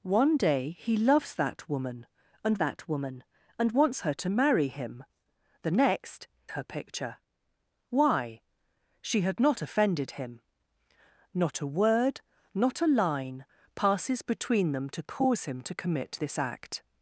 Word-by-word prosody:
One 230 +12 +4
day 150 - +1
he 230 -1 0
loves 275 +7 +4
that 150 -4 -3
woman 130 -4 -5 0.4
and 220 0 +2
that 160 -3 -3
woman 135 -4 -4 0.3
and 235 0 +2
wants 270 +2 +4
her 150 -3 -1
to 180 +6 -3
marry 240 - +4
him; 130 -1 -9 0.6
the 165 - -1
next, 260 +11 +2 0.2
her - - -6
picture. - - -7 0.7
Why? 235 - +2 0.6
She 215 - +1
had 190 +4 -1
not 280 0 +4
offended 185 -10 +1
him. 120 -3 -10 0.9
Not 175 -5 0
a 145 - -4
word, 225 - +3 0.3
not 250 +9 +1
a 335 - +3
line, 140 - +1 0.3
passes 200 +5 +2
between 225 - 0
them 135 0 -3
to 165 - -7
cause 260 - +1
him 130 -4 -6
to 185 - -5
commit 160 -7 -3
this 150 -2 -2
act. - - -4
180 Hz, 145 wpm, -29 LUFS, -, 0.9 s, One